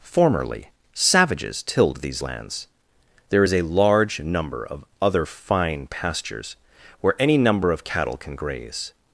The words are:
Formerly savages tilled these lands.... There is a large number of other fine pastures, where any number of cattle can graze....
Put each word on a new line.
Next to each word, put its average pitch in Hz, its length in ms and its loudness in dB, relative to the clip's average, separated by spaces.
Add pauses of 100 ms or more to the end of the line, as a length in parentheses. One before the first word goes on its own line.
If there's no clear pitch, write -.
Formerly 69 680 2 (220)
savages - 680 0
tilled 69 380 2
these 67 220 -6
lands.... 58 460 -10 (640)
There 101 140 6
is 92 120 4
a 90 80 2
large 104 580 2
number 76 440 -4
of - 200 -12 (160)
other 92 240 2
fine 80 640 -2
pastures, - 720 -8 (440)
where 95 180 2
any 147 180 4
number 104 340 4
of 80 140 -4
cattle 65 320 -4
can 71 180 -12
graze.... 65 580 -10 (200)